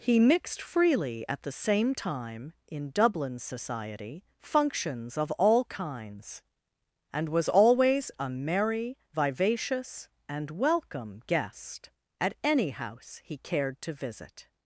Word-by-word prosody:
"He 240 -2 +5
mixed 285 +10 +4
freely 170 - +2
at - - -4
the 140 - -6
same 215 - +1
time 125 - -7
in 145 -2 -7
Dublin 155 - +2
society 115 - -8 0.2
functions 165 - -1
of 150 0 -1
all 225 +6 +5
kinds, 115 - -9 0.7
and 155 +2 -2
was 165 +1 +1
always 260 +7 +6
a 135 - -3
merry 210 - -1 0.2
vivacious 205 - -1 0.2
and 145 0 -6
welcome 160 - -1
guest 170 - -4 0.3
at - - 0
any 275 - +3
house 120 -2 -10
he 155 - -9
cared 140 -3 -3
to 165 - -5
visit. 130 -6 -11
155 Hz, 125 wpm, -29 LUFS, -, 0.7 s, always